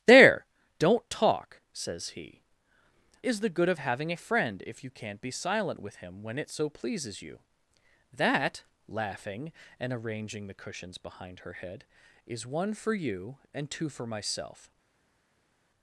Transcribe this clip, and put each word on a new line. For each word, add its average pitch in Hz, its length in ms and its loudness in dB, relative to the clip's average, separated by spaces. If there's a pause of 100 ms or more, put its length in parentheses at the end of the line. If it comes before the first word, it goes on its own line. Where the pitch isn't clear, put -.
"There, 226 400 12 (320)
don't 202 300 4
talk," - 500 0 (140)
says - 360 -8
he. - 320 -14 (840)
"Is 220 160 0
the 226 80 0
good 175 180 2
of 180 100 0
having 139 320 -2
a 170 80 -4
friend 135 480 -2
if 113 180 -14
you 131 60 -12
can't 104 300 -12
be 127 120 -8
silent 180 500 -4
with 98 140 -12
him 90 260 -14
when 113 160 -8
it - 120 -8
so 151 200 -4
pleases 156 520 -8
you. 69 180 -16 (760)
That," 156 500 0 (240)
laughing, 107 640 -6 (260)
and 127 140 -4
arranging 107 560 -6
the 98 60 -12
cushions 90 420 -14
behind 90 440 -14
her 87 120 -14
head, 92 320 -12 (420)
"is 117 200 -8
one 175 280 -4
for 220 200 -4
you 120 440 -6 (140)
and 143 180 -8
two 160 200 -6
for 127 160 -10
myself. - 680 -8 (1120)